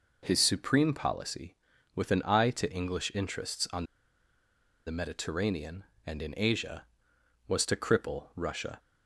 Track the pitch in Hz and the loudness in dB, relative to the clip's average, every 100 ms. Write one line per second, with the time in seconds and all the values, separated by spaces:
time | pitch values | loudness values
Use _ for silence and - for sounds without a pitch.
0 | _ _ - 92 - 95 - 135 156 143 | _ _ 0 4 4 2 2 4 4 2
1 | - 90 - - 85 _ _ _ _ - | -2 -2 -8 -10 -12 _ _ _ _ -4
2 | - 92 - 107 117 - - 90 90 90 | 2 2 6 6 6 2 -2 -2 -2 -2
3 | - 101 95 - - - - 87 87 _ | -2 -2 -4 -4 -8 -6 -4 -4 -6 _
4 | _ _ _ _ _ _ _ _ - 82 | _ _ _ _ _ _ _ _ -8 -4
5 | 80 - - 80 107 87 76 92 - _ | -4 -6 -4 0 0 0 -6 -12 -14 _
6 | - 76 78 - 107 110 - - - _ | -8 -6 -6 0 2 2 -4 -10 -14 _
7 | _ _ _ _ - 92 - - - 110 | _ _ _ _ -2 0 2 0 4 2
8 | - 71 - - 82 - 76 76 _ _ | 2 -8 -8 -4 -4 -4 -8 -10 _ _